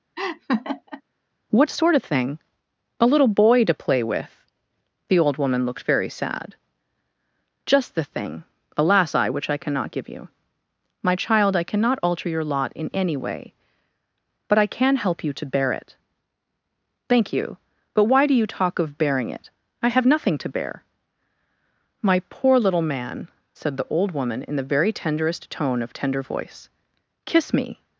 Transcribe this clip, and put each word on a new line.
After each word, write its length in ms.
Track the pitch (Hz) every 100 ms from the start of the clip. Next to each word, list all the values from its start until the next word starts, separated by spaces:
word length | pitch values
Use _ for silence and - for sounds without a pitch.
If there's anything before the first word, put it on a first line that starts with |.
| _ - 381 311 - 262 - 277 _ 294 _ _ _ _ _
"What 180 | 214 294
sort 280 | - - 320
of 60 |
thing!" 360 | - 139 127 147 _ _ _ _ _ _
"A 60 | 240
little 200 | 294 254
boy 380 | 202 214 247
to 80 | 196
play 320 | 156 - 131
with." 400 | 113 92 147 _ _ _ _ _ _ _ _
The 100 | 180
old 180 | 147 143
woman 280 | 135 127
looked 180 | 123 123
very 260 | - 127 95
sad. 460 | - - - - - _ _ _ _ _ _ _ _ _ _
"Just 300 | - 285 -
the 100 | -
thing, 400 | 147 143 101 82 - _ _ -
alas 380 | 156 196 160
I 140 | 127 107
which 200 | 139 -
I 80 | 147
cannot 340 | - 143 123
give 160 | 135 -
you. 220 | - - _ _ _ _ _ _ _
My 140 | 185 180
child, 400 | - 220 202 185
I 80 |
cannot 340 | 170 208 226 262
alter 280 | 175 175 175
your 160 | 160
lot 260 | 156 139 135
in 160 | - 160
any 240 | 190 185 143
way, 360 | 117 85 - _ _ _ _ _ _ _ _ _ _
but 120 | 214
I 60 |
can 300 | 208 - 262
help 300 | 269 202 170
you 80 | 151
to 200 | 139 139
bear 200 | 135 135
it." 240 | 98 - _ _ _ _ _ _ _ _ _ _ _ _
"Thank 240 | 247 -
you. 240 | 135 80 - _ _ _
But 100 | -
why 220 | 214 262 285
do 60 |
you 140 | 262 214
talk 320 | - 180 -
of 180 | 156 143
bearing 320 | 147 135 110
it? 220 | 64 - _ _ _
I 60 | 240
have 160 | 247
nothing 320 | 247 302 - 151
to 120 | 165
bear." 360 | 123 69 - _ _ _ _ _ _ _ _ _ _ _ _
"My 200 | 202 185 _
poor 300 | - 262 262
little 280 | 208 175 160
man!" 420 | 135 123 95 165 _ _
said 220 | - 151
the 140 | 135 -
old 240 | 160 196
woman 300 | 156 123 117
in 120 | -
the 160 | 143 135
very 220 | 139 190
tenderest 580 | - 160 151 160 170 -
tone 320 | - 143 123
of 100 | 117
tender 300 | - 135 135
voice. 460 | 135 - - - - _ _ _ _ _
"Kiss 280 | - 330 -
me!" 280 | 160 - - _